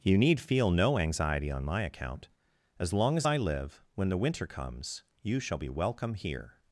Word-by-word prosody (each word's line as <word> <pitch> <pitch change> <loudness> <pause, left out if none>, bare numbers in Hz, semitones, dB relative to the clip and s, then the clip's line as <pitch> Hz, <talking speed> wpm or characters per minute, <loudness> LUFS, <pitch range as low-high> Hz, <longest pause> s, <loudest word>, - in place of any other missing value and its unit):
You 95 -2 +6
need 140 +7 +7
feel 130 -5 +3
no 85 +2 +5
anxiety 75 -3 0
on 65 -1 -4
my 75 - -1
account. - - -8 0.5
As 90 -1 -2
long 115 +10 +3
as 155 -2 +3
I 150 0 +4
live, 70 - -3
when 95 -1 0
the 95 - +1
winter 145 - 0
comes, 65 -1 -8 0.2
you 125 +6 -1
shall 125 - -3
be 75 0 -7
welcome 115 - -2
here." 100 - -8
95 Hz, 195 wpm, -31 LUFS, 75-125 Hz, 0.5 s, need